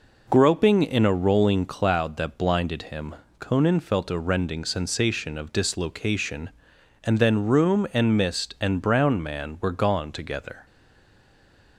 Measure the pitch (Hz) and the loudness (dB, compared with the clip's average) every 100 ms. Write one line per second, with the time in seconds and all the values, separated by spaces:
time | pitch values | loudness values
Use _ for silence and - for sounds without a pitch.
0 | _ _ _ 127 143 165 214 202 151 123 | _ _ _ 6 6 6 4 4 2 2
1 | 107 92 95 104 104 98 90 - 98 87 | 2 2 2 4 4 2 -2 -2 0 0
2 | 80 78 82 - 90 87 85 80 - 78 | -2 -6 -6 -2 0 0 -2 -6 -10 -12
3 | 76 - _ _ - 131 160 175 - 98 | -12 -14 _ _ -2 0 2 0 0 -2
4 | - 87 82 92 87 82 82 92 87 - | -2 -6 -2 -2 -2 -6 -6 -6 -4 -2
5 | 117 - - 76 78 101 92 - 82 - | -2 -2 -8 -10 -6 -4 -4 -4 -6 -6
6 | 107 104 - 73 85 - _ _ _ _ | -4 -4 -6 -10 -12 -16 _ _ _ _
7 | - 110 113 107 104 139 170 202 196 120 | -2 2 4 2 2 2 4 0 0 0
8 | 117 107 92 - - - 98 95 104 120 | 2 2 2 -2 -10 -4 -2 0 2 2
9 | 143 107 76 73 73 82 95 90 101 95 | 2 0 -4 -8 -10 -6 -6 0 0 0
10 | 76 - 78 69 - - - _ _ _ | -4 -10 -8 -10 -10 -18 -20 _ _ _
11 | _ _ _ _ _ _ _ | _ _ _ _ _ _ _